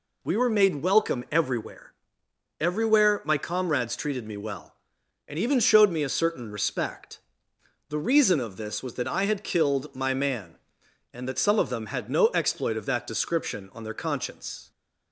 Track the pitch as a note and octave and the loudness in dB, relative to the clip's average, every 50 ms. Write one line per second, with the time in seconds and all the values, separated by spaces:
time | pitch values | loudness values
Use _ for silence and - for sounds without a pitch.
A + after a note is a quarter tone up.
0 | _ _ _ _ _ C3+ F3+ A3 B3 A#3+ A3 G#3 G3 G3 D#3 C#3+ C3+ F#3 G3 C#3+ | _ _ _ _ _ -2 0 2 2 2 4 4 4 4 4 0 0 6 6 6
1 | - - C#3+ B2 B2 - D3 E3 D3+ C3 B2+ A2+ G#2 G#2+ F#2+ - - - _ _ | 6 4 -2 -2 -2 0 2 2 2 2 0 -2 -2 -6 -14 -14 -20 -20 _ _
2 | _ _ _ _ _ _ _ _ _ _ _ _ D3+ F3 F3+ G#3 A3+ A3 G#3+ G#3+ | _ _ _ _ _ _ _ _ _ _ _ _ -2 -2 0 0 2 4 4 6
3 | G#3+ G#3 G#3 G3+ - D3+ D3+ C#3+ - - E3+ F3+ F#3 E3+ D3+ C3 A#2+ A2+ - - | 6 4 2 0 0 0 0 0 0 -2 -2 0 0 2 0 0 0 -2 -6 -6
4 | - D3 C#3 B2+ A2 G#2+ G#2+ G2+ G2+ G#2+ G2+ F#2+ F2+ - _ _ _ _ _ _ | -4 -4 -4 -2 -4 -6 -6 -6 -4 -6 -6 -8 -10 -16 _ _ _ _ _ _
5 | _ _ _ _ _ - C#3+ D#3 G#3 A#3+ C#4+ B3 - - - G#3+ G#3+ G3 E3+ D#3+ | _ _ _ _ _ -8 -4 -2 0 2 2 2 4 6 8 8 8 6 4 0
6 | D3 C3 - - E3 E3 E3 C#3+ A#2+ G#2+ G#2 G2+ - - - F3+ D#3 G#2+ - - | 0 -2 0 0 0 0 0 -2 -8 -8 -6 -4 -6 -4 -2 -2 -4 -4 -4 -10
7 | - _ - - _ _ _ _ _ _ _ _ _ _ _ _ _ _ D3+ D3+ | -16 _ -20 -20 _ _ _ _ _ _ _ _ _ _ _ _ _ _ -6 -4
8 | D3+ A3 C4+ D4 C4 F#3+ F3+ C#3 A#2+ G#2+ F#2 G2+ G#2+ G#2+ G#2 - - B2+ - - | 0 4 4 4 4 4 2 0 0 -4 -6 -8 -8 -6 -6 -6 -8 -8 -4 -4
9 | B2 C3 C#3 F3+ G3 G3+ G#3+ F#3+ - - - E3+ D#3 C#3+ C#3 C#3 C3 D3 - C3 | -4 -2 -2 -2 0 0 -2 -4 -4 -2 0 2 2 4 2 0 -2 -6 -6 -4
10 | C3+ C3 C3 C3 C#3 C#3+ C3 A2 F#2 E2+ D#2+ _ _ _ _ _ _ _ _ _ | -2 -2 0 0 0 0 -2 -4 -6 -12 -18 _ _ _ _ _ _ _ _ _
11 | _ _ - B2 B2+ B2+ B2+ - - G3+ G#3+ A3 E3 A2+ B2 A#2 A2 G2+ C3+ C3 | _ _ -10 -8 -6 -4 -4 0 0 2 2 2 0 0 -2 -6 -4 -6 -6 -6
12 | G#2 G#2+ C3 D#3 G3 - - F3 D3+ - - - C#3 A#2+ A2 A2 G2+ C3+ B2+ A#2+ | -6 -2 2 2 2 2 2 0 -2 -2 -4 -2 -2 -2 -2 -2 -2 -2 -4 -4
13 | - - A2+ - - - B2+ - - - - G#2 G2 F#2+ - A#2 A2 G#2+ A2 - | -4 -6 -6 -6 -4 -2 -2 -2 -2 -4 -8 -8 -10 -12 -12 -10 -8 -8 -8 -6
14 | - E3 D3 C3 - - - - - - - - - - _ _ _ _ _ _ | -4 -4 -4 -4 -4 -8 -10 -12 -12 -12 -12 -14 -16 -20 _ _ _ _ _ _
15 | _ _ | _ _